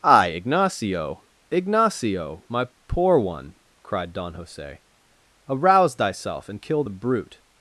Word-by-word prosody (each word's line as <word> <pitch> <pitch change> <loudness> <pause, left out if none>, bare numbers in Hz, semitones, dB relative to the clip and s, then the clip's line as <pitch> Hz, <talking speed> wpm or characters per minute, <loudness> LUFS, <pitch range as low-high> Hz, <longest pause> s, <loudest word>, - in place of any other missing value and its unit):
"Ay, - - +8
Ignacio, 115 - -2 0.3
Ignacio, 180 - 0
my 125 +1 -3 0.2
poor 180 +1 +4
one!" 80 -8 -6 0.3
cried 85 -1 -6
Don 90 -3 -8
Jose. 85 -5 -15 0.7
"Arouse 185 +5 +5
thyself - - -4
and 100 +1 -12
kill 150 +6 -1
the 120 - -9
brute. 120 +7 -4
120 Hz, 120 wpm, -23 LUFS, -, 0.7 s, Ay